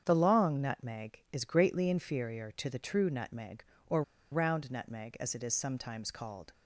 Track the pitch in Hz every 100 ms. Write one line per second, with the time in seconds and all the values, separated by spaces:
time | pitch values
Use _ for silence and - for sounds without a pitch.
0 | - 165 175 226 180 139 139 - 120 110
1 | 110 - _ 123 - 160 190 180 180 180
2 | - 139 117 113 110 - 139 123 - 202
3 | 190 131 110 117 107 107 - _ _ 160
4 | 147 _ _ 151 165 160 139 123 - 113
5 | 110 - 120 117 120 - 139 127 - 113
6 | 107 - 113 98 80 _